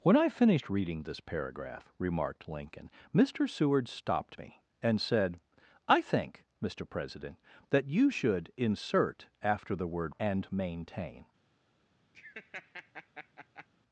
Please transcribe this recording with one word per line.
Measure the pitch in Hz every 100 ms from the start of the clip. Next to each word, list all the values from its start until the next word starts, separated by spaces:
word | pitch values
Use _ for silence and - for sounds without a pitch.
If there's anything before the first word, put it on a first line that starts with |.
"When | 170 262
I | 330
finished | - 233 160 -
reading | 98 87 80
this | 78 71
paragraph," | - 85 67 65 65 60 - _
remarked | 92 85 69 - -
Lincoln, | 76 71 - - - -
"Mister | 165 269 -
Seward | 285 - 151 139 120
stopped | - - 85 - -
me, | - - _ _
and | 117 107
said, | - 117 95 87 _ _ _ _ -
'I | 302
think, | - 233 135 - _ _
Mister | 101 -
President, | 85 - 71 73 71 - _ - _
that | 139 139
you | 165 277
should | - 120 92 82
insert | - 117 101 - 190 101 - - _
after | 104 104 -
the | 92 87
word" | 85 80 -
""and | 107 98 -
maintain."' | 98 92 85 82 - 78 - - _ _ _ _ _ _ _ _ - - 220 - 190 _ 180 _ 151 _ 151 - - - - - _ _